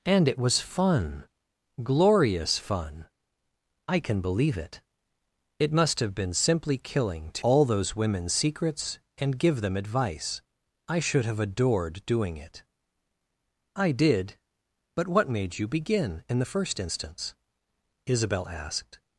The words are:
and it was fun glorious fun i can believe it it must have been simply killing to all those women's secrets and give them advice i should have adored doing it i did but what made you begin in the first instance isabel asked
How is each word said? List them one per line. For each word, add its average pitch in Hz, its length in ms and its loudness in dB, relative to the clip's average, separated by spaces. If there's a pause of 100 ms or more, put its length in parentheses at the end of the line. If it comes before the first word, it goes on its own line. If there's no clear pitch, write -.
and 180 220 6
it 127 120 0
was 123 200 2
fun 101 640 0 (580)
glorious 135 720 4
fun 80 480 -4 (840)
i 180 120 0
can 101 200 0
believe 98 380 2
it - 240 -10 (800)
it 151 120 2
must 156 280 2
have 101 160 -2
been 92 180 -2
simply 151 460 0
killing 85 540 -2
to - 120 -8
all 135 240 6
those 101 280 0
women's 101 380 0
secrets - 680 -4 (200)
and 135 200 -2
give 156 220 2
them 98 160 0
advice 104 640 -4 (480)
i 170 120 0
should 139 260 0
have 113 120 -4
adored 101 680 0
doing 101 320 0
it - 240 -18 (1120)
i 190 160 2
did 117 440 2 (580)
but 175 120 -2
what 190 220 2
made 98 300 -2
you 107 100 -2
begin 110 600 -2
in 123 100 0
the 123 80 0
first - 320 -4
instance - 560 -8 (720)
isabel 104 420 0
asked - 520 -10 (180)